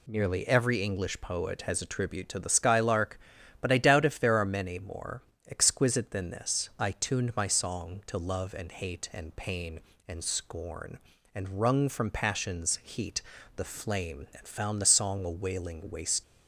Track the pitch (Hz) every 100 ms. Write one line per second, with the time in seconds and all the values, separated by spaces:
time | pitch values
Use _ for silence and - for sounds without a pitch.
0 | - 107 98 92 - 127 123 117 101 95
1 | 90 - - 87 90 - - 92 92 -
2 | 95 92 92 98 85 - 123 113 113 110
3 | 107 - - - - - 123 127 143 143
4 | 143 - 120 110 98 98 92 90 98 -
5 | - 127 _ _ - - - - 131 123
6 | - 101 87 - - - - - 104 -
7 | - 127 123 110 98 - 90 90 85 98
8 | - 98 87 92 92 - 85 - 95 87
9 | - 101 80 - - 90 82 80 - _
10 | - 85 - - - 82 85 78 - -
11 | - _ _ - 92 95 117 135 139 -
12 | 110 - 110 98 - 87 82 - - -
13 | 107 - - - - - 92 - - 101
14 | 85 73 69 - - - 104 104 - -
15 | 101 98 87 85 95 92 85 80 - 80
16 | 85 - - _